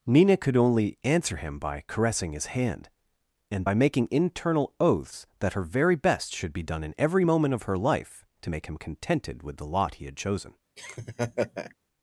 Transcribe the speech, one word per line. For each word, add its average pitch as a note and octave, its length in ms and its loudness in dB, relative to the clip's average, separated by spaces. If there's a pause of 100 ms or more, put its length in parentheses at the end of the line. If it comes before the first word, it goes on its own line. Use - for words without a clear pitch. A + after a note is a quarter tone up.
Nina F3+ 280 8
could C3+ 220 2
only A#2+ 460 4
answer C#3 340 0
him D2 220 -8
by C#2+ 260 -6
caressing G#2+ 460 0
his D2+ 160 -8
hand, A2 420 -4 (600)
and F#2+ 160 -2
by G2 100 2
making C3 380 4
internal E3 680 0
oaths G#2 480 0 (140)
that F#2+ 140 0
her F#2+ 100 -2
very C#3+ 320 0
best C#3 360 0
should E2 200 -6
be F2 100 -6
done D#2+ 220 -6
in D2+ 120 -8
every F3 280 2
moment D#3+ 320 4
of A2 80 -4
her F#2+ 160 -2
life A2 480 -2 (160)
to - 80 -6
make D#2+ 180 -4
him D#2 100 -8
contented - 680 -6
with C#2+ 140 -10
the D2 100 -12
lot F2+ 280 0
he C#2+ 100 -14
had C#2 120 -14
chosen. - 380 -6 (1500)